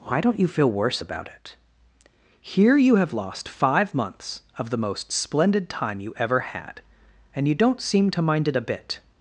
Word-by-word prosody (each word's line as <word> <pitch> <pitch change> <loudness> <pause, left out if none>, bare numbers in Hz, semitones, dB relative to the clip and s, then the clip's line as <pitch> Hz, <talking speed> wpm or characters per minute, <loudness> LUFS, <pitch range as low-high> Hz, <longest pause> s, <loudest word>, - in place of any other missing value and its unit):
"Why - - -1
don't 240 -3 +1
you 185 - +4
feel 150 -7 +2
worse 100 -1 -1
about - - -9
it? - - -19 0.8
Here 230 +9 +4
you 260 -4 +6
have 185 - +2
lost 95 -5 -7
five - - +1
months - - -6 0.2
of - - -6
the 125 - -3
most 105 -4 -5
splendid 185 +5 +1
time 105 -9 -5
you 110 +3 -10
ever 125 +2 +1
had, - - -10 0.5
and 140 +1 -1
you 150 - +2
don't 245 - +2
seem 200 -4 +2
to 175 -2 -2
mind 155 -1 +1
it 150 - 0
a 125 - +1
bit! 115 - -6
155 Hz, 195 wpm, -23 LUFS, -, 0.8 s, you